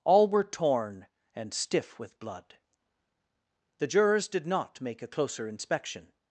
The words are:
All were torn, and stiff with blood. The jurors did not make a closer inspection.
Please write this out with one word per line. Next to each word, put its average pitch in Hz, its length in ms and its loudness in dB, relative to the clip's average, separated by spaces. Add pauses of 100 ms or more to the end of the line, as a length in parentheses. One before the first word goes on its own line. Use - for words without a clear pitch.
All 202 240 8
were 202 160 2
torn, 117 640 -2 (300)
and 110 180 -8
stiff - 460 -4
with 110 200 -14
blood. 98 360 -12 (1200)
The 147 100 -4
jurors 208 400 2
did 165 200 -4
not 180 340 -4
make 120 200 -8
a 120 60 -12
closer 123 400 -4
inspection. 107 640 -6 (180)